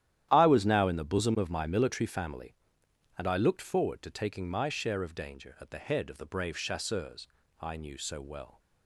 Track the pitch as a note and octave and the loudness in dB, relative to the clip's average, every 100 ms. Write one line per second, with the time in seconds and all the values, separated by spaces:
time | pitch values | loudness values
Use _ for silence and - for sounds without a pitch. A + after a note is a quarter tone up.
0 | _ _ _ C#3 D#3+ C3 G#2 G#2+ F#2+ E2+ | _ _ _ 8 10 8 6 4 4 2
1 | D2+ G2+ A2+ A2 F2 E2 D#2 G2 B2+ - | 2 2 2 0 0 -2 0 2 0 0
2 | A2+ - E2 C2 B1 _ _ _ _ _ | -4 -2 -6 -8 -14 _ _ _ _ _
3 | _ - F#2 F#2 A2 - - F#3+ B2 C2 | _ -4 0 2 2 0 -4 -2 -2 -4
4 | - - G#2 - F2+ F#2+ D3 - A2+ G2 | -12 -6 -6 -4 -6 -4 -4 -4 -4 -2
5 | F2 E2 D2 C#2 C2 - - - - D3 | -4 -8 -10 -14 -18 -20 -14 -14 -4 -4
6 | C#2+ - D2 F#2+ F2+ E2 - F2 - G#2 | -4 -12 -8 -4 -4 -4 -6 -6 -4 -4
7 | C#2+ A#1+ - _ _ _ E2 D#2+ D2+ C#2 | -4 -14 -20 _ _ _ -8 -8 -10 -10
8 | - D2+ C#2 C#2+ B1+ _ _ _ | -10 -10 -10 -12 -14 _ _ _